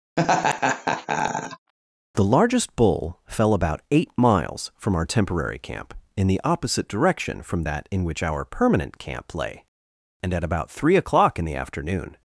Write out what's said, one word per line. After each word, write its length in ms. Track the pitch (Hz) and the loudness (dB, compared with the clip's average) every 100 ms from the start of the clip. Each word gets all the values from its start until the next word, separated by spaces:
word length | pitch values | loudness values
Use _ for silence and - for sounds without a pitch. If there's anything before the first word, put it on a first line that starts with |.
| _ - 160 - - 139 135 - - - - 76 - - - - _ _ _ _ _ - | _ -2 0 2 0 0 -2 -2 -4 -6 -4 -4 -2 -4 -8 -14 _ _ _ _ _ 0
The 80 | |
largest 500 | 101 131 233 247 - - | 4 6 4 2 -2 4
bull 440 | 110 78 82 - - | 4 4 -4 -10 -10
fell 260 | - 110 | 0 2
about 300 | 101 85 76 _ | 4 2 -2 _
eight 160 | 151 - - | 0 2 2
miles 560 | 120 98 60 - - _ | 4 4 0 -8 -12 _
from 180 | - 87 | -2 0
our 80 | |
temporary 540 | 82 120 95 87 60 58 | 0 0 0 -2 -4 -8
camp, 340 | - 52 - - _ - | -10 -12 -12 -16 _ 0
in 120 | 95 | 2
the 120 | 95 147 | 2 0
opposite 420 | 170 131 - - | -2 -2 -4 -4
direction 540 | 101 180 - - 50 | 0 0 0 -6 -8
from 220 | - 87 | -4 -4
that 260 | 80 73 - | -2 -6 -4
in 140 | 98 | -4
which 180 | 85 76 | -2 -2
our 220 | 85 73 | -4 -4
permanent 560 | 69 - 247 131 67 - | -6 -2 2 2 -2 -10
camp 340 | - 62 - | -12 -12 -10
lay, 300 | 78 57 - _ _ _ _ _ _ | -6 -6 -8 _ _ _ _ _ _
and 100 | 92 | -4
at 120 | 90 | -2
about 260 | 82 82 64 | -2 -4 -4
three 260 | - 147 185 | -2 4 4
o'clock 440 | - 156 196 - | 4 2 2 0
in 60 | 82 | -4
the 100 | 67 | -4
afternoon. 600 | 65 - 73 95 - - _ | -6 -8 -4 -4 -4 -14 _